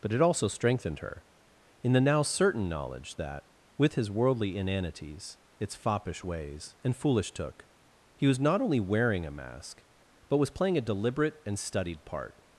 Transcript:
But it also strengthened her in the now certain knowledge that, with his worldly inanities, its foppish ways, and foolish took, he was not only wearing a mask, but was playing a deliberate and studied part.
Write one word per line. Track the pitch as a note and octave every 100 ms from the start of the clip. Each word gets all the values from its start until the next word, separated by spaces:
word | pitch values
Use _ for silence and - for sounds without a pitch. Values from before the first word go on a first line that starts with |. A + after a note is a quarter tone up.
But | G#2+
it | A#2
also | E3+ E3 G#2
strengthened | - A#2 B2+ F2 C#2+
her | - - - - _ _ _ _
in | B2
the | B2+
now | C3+ D3+
certain | C#3+ - G3 A#2 F#2
knowledge | D#2 C2 C2 -
that, | - D2+ C#2+ - _ _ -
with | D3
his | - G#2
worldly | G2+ B2+ B2+ G2+ F#2+
inanities, | F#2+ F#2+ F2+ - D2 D2+ - - _ _
its | G#2
foppish | - A2+ G#2 - E2+
ways, | F#2 E2 D2 D2 - -
and | B2+ B2
foolish | D3+ A#2 -
took, | - D2+ - - _ _ _ _ _
he | C#3+
was | C3
not | C#3+ G3
only | B3+ C3+
wearing | F#2 G#2+ A#2+ F#2+ D#2
a |
mask, | C#2+ B1+ B1 - - _ _ _ _ -
but | C#3+
was | C#3
playing | - F#3+ E3+
a |
deliberate | A2+ G2 A#2 C3+ D3+ - G#2
and | G2+
studied | - G2+ F2 E2 -
part. | D2+ A#1 - _